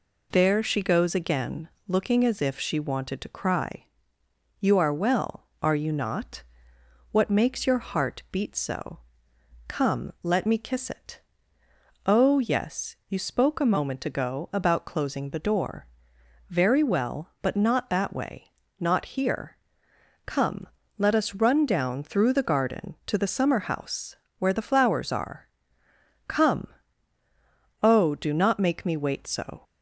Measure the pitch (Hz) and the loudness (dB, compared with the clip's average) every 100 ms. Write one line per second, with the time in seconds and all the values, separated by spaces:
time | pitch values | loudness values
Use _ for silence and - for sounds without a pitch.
0 | _ _ _ 185 185 208 220 208 190 170 | _ _ _ 2 4 2 0 -2 2 2
1 | 175 180 165 139 120 127 156 _ - 185 | 2 -2 0 -2 -2 -6 -10 _ -4 -2
2 | - 240 240 214 139 - - 151 151 135 | 2 2 2 2 -2 -2 -4 -4 -2 -4
3 | 131 131 - - 185 180 - - _ _ | -4 -8 -10 -4 -2 0 -2 -10 _ _
4 | _ _ _ _ _ _ 190 196 156 147 | _ _ _ _ _ _ 2 4 4 2
5 | 214 240 - - _ _ 156 151 156 151 | 0 0 -2 -8 _ _ 0 0 0 -2
6 | 113 143 - - - - - _ _ _ | -2 -4 -8 -14 -20 -20 -20 _ _ _
7 | _ - - 202 247 - - 254 - 170 | _ 0 2 2 2 0 0 0 0 -2
8 | 135 - - 185 208 - - - - - | -2 -4 -8 -6 -4 -6 -6 -6 -8 -14
9 | - _ _ _ _ - - - 247 127 | -20 _ _ _ _ -20 -14 -2 0 0
10 | - - 170 180 214 226 - 254 - - | -4 -8 -2 0 2 0 -2 -6 -6 -12
11 | - - _ _ _ _ _ _ _ _ | -12 -20 _ _ _ _ _ _ _ _
12 | - 220 262 285 226 127 - - - - | 2 4 6 4 2 -2 -2 -10 -12 -16
13 | _ 190 - - 277 302 269 190 139 131 | _ -6 -2 2 2 2 2 2 0 -4
14 | 151 139 127 135 170 196 175 170 - 165 | -4 -2 -2 -4 -4 -2 0 0 -2 -2
15 | 143 139 139 151 208 214 139 - - _ | -2 -4 -6 -4 0 0 -2 -8 -18 _
16 | _ _ - - _ 175 190 277 294 156 | _ _ -20 -20 _ 2 4 4 2 0
17 | 123 127 165 _ 185 202 214 254 - 185 | -2 -6 -10 _ -2 2 2 2 0 -2
18 | 202 - - - _ _ _ _ 170 180 | -2 -4 -8 -10 _ _ _ _ 0 0
19 | - - 269 - - _ _ _ _ _ | -2 -4 -2 -4 -8 _ _ _ _ _
20 | _ _ - - 220 - - _ _ - | _ _ -6 0 0 -2 -14 _ _ 0
21 | 208 220 208 196 226 294 294 170 127 131 | 2 2 -2 0 2 4 2 2 0 -4
22 | 147 202 226 262 262 143 131 - - - | -4 2 2 2 2 0 0 -6 -10 -12
23 | - 185 190 - 277 240 - - - - | -4 -2 -2 0 2 2 -2 -8 -6 -10
24 | - - _ _ 185 190 - 269 247 143 | -12 -18 _ _ 0 0 0 2 4 2
25 | - 110 - - _ _ _ _ _ _ | -2 -6 -6 -12 _ _ _ _ _ _
26 | _ _ - - 311 170 - - _ _ | _ _ -8 2 2 2 -6 -18 _ _
27 | _ _ _ _ _ _ _ _ 220 226 | _ _ _ _ _ _ _ _ 4 6
28 | 165 143 151 151 202 214 185 165 185 156 | 4 0 -2 2 2 2 0 0 -4 -2
29 | 143 139 - - - - _ _ | -2 -4 -6 -8 -8 -12 _ _